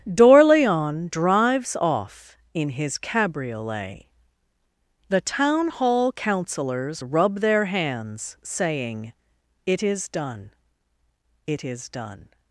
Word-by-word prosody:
D'Orléans 235 - +6
drives 215 +10 +1
off 135 - -4 0.2
in 155 -3 -3
his 145 +1 -5
cabriolet: 110 - -5 1.0
the 190 -1 +1
Town 295 - 0
hall 255 -5 0
Councillors 150 - -4
rub 170 +10 0
their 215 -1 +2
hands, 130 - -5
saying, 120 - -5 0.5
"It 185 +1 -1
is 200 -2 -2
done, 125 - -9 1.0
It 150 -2 -6
is 125 0 -9
done." 110 -6 -13
160 Hz, 95 wpm, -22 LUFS, 125-210 Hz, 1.0 s, D'Orléans